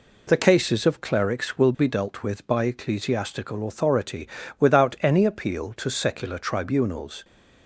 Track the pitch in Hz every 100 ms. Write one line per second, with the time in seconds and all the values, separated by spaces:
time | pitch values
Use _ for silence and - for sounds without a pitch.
0 | _ _ - 160 - 180 - 113 165 -
1 | - 113 101 123 - - 131 123 139 104
2 | 101 - 110 101 - 117 120 123 - 104
3 | - 117 98 - 98 107 107 - 156 127
4 | - 85 76 - - - 143 139 135 -
5 | 147 160 214 208 107 82 80 113 135 -
6 | 117 - 92 87 - 101 87 139 113 78
7 | 71 - - _ _ _